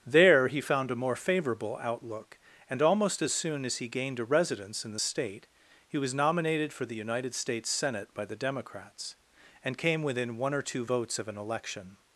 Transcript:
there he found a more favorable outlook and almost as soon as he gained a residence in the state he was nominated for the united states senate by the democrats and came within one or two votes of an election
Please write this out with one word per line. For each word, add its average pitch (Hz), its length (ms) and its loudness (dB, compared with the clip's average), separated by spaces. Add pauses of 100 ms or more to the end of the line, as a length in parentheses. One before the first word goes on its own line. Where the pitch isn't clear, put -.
there 147 420 10
he 135 140 -2
found 135 280 0
a 127 60 -2
more 123 200 0
favorable 123 680 -2
outlook 117 580 -8 (300)
and 131 120 -2
almost 196 400 4
as 151 120 0
soon 147 320 -2
as 123 120 -2
he 127 100 -6
gained 127 320 -4
a 117 60 -2
residence 117 580 0
in 110 100 -8
the 107 80 -4
state 110 480 -4 (420)
he - 80 -6
was 131 180 -2
nominated 156 580 2
for 135 120 -6
the 117 100 -8
united 113 400 -4
states 113 340 -4
senate 113 460 -2
by 104 100 -4
the 104 120 -8
democrats 113 800 -8 (480)
and 131 120 -4
came 160 260 0
within 123 340 -2
one 139 180 -2
or 139 80 -2
two 127 220 -4
votes 120 340 0
of 107 100 -6
an 104 100 -8
election 104 600 -8 (200)